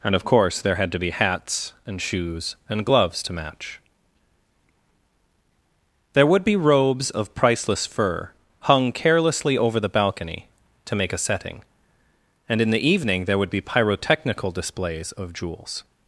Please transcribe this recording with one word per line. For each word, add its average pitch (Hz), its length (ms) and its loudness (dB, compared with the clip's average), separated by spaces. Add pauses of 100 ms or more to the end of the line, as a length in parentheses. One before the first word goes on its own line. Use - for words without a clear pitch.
And 98 120 0
of 90 80 0
course 101 380 2
there 98 140 0
had 90 180 -2
to 92 60 -4
be 87 120 -2
hats - 600 -2 (120)
and 95 160 -8
shoes 85 540 -6 (120)
and 107 180 -4
gloves 113 380 2
to - 100 -8
match. - 460 -10 (2250)
There 143 120 6
would 185 180 4
be 208 120 2
robes 135 540 4
of - 260 -4
priceless 117 500 2
fur 87 460 -4 (300)
hung 131 320 4
carelessly 160 640 0
over 113 220 0
the 101 100 -2
balcony 98 600 -2 (360)
to - 100 -6
make 95 180 -2
a 95 40 -6
setting; - 460 -6 (840)
and 113 120 0
in 110 100 2
the 113 160 0
evening 117 380 0
there 98 140 2
would 95 120 0
be 98 100 -2
pyrotechnical 107 920 0
displays 85 600 -6
of 90 200 -10
jewels. - 520 -10 (220)